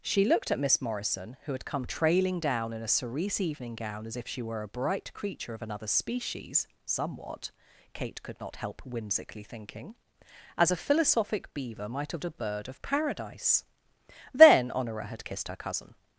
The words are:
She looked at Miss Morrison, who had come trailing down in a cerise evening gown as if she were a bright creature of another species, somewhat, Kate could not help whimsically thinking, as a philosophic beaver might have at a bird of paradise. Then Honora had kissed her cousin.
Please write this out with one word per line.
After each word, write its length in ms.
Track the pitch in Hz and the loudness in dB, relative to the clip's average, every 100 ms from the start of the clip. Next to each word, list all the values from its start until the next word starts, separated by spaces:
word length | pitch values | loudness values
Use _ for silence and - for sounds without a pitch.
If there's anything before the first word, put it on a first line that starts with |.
She 220 | - 202 | 0 2
looked 240 | 202 320 - | 4 4 2
at 100 | 147 | 0
Miss 220 | 139 - | 2 2
Morrison, 560 | 123 107 104 - 98 127 | 0 -2 -2 -4 -6 -10
who 100 | - | -6
had 140 | 131 | -6
come 200 | - 143 | -2 -4
trailing 540 | 123 - 160 180 185 180 | -2 2 4 6 4 0
down 340 | 151 120 113 | 0 0 -2
in 80 | 113 | -4
a 60 | 113 | 0
cerise 520 | - 120 135 196 - | 0 0 -2 -2 0
evening 360 | 175 147 120 | 0 -2 -6
gown 320 | 113 110 104 110 | -6 -6 -4 -6
as 100 | 120 | -6
if 100 | - | -6
she 140 | - | -6
were 220 | 113 113 | -4 -4
a 40 | 107 | -4
bright 460 | 123 139 190 - | -2 0 -2 -6
creature 400 | - 208 175 - | -6 -6 -6 -8
of 80 | 113 | -6
another 260 | 110 104 107 | -6 -6 -2
species, 800 | - - 247 - - - - - _ | -2 0 -4 -4 -8 -2 -2 -2 _
somewhat, 680 | - - 160 - - - - _ _ - - | -6 -2 -2 -6 -10 -10 -12 _ _ -20 -16
Kate 300 | - 120 - | -6 -6 -6
could 160 | - 110 | -12 -8
not 160 | 101 | -8
help 300 | - 104 - | -6 -6 -6
whimsically 580 | - 120 107 - - 110 | -6 -4 -2 -4 -4 -12
thinking, 520 | 104 113 104 - 143 240 _ _ - - - - | -10 -12 -10 -10 -12 -14 _ _ -20 -20 -12 2
as 140 | 170 | 4
a 100 | 180 | 4
philosophic 720 | - 302 302 233 208 208 - | 4 4 6 2 2 -4 -4
beaver 340 | - 127 110 104 | -6 -6 -4 -4
might 260 | 131 147 | -4 -4
have 100 | 151 | -4
at 60 | |
a 80 | 170 | -4
bird 360 | - 110 104 104 | -4 -2 -2 -6
of 140 | - | -10
paradise. 840 | - 285 311 202 107 - - - - _ _ _ - - - | -2 0 0 -4 -8 -4 2 2 0 _ _ _ -20 -20 -12
Then 380 | 247 311 156 123 | 10 12 12 4
Honora 340 | - 120 110 104 | -2 -2 -4 -6
had 200 | 113 - | -8 -8
kissed 220 | 98 - | -8 -6
her 80 | 95 | -6
cousin. 380 | 98 92 - - _ | -6 -6 -10 -20 _